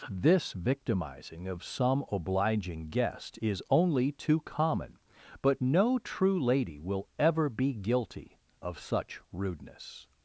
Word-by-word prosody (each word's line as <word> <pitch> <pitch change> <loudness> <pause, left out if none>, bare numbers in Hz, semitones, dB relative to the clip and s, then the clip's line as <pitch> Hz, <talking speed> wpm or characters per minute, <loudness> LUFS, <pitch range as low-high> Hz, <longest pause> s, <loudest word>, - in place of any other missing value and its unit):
This 155 - +3
victimizing 90 - -3
of 90 -1 -6
some 130 +2 +1
obliging 95 -3 -1
guest 75 - -2
is 105 -4 -1
only 145 -6 +4
too 155 +2 +2
common, 155 - -2 0.4
but 135 -1 +3
no 195 - +4
true 190 -5 +1
lady 125 - +1
will 95 +5 -4
ever 160 0 +4
be 130 +3 0
guilty 115 0 -3 0.2
of - - -7
such - - -4
rudeness. 90 -2 -8
120 Hz, 125 wpm, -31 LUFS, 95-145 Hz, 0.4 s, only